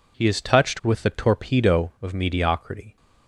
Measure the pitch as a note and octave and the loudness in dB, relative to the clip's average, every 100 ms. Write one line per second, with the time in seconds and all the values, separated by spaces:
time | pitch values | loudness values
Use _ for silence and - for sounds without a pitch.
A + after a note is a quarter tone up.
0 | _ _ A2+ G2+ - C3 - - A2+ A2 | _ _ 0 0 2 2 2 -4 -2 -2
1 | G#2+ - A#2 G#2+ - B2+ A2 E2+ E2 _ | -2 -2 0 0 0 0 2 2 -2 _
2 | F#2 F#2 F#2 F2 E2+ E2 - G2 G#2+ _ | -10 -4 -4 -2 -2 -2 -6 -16 -16 _
3 | _ _ | _ _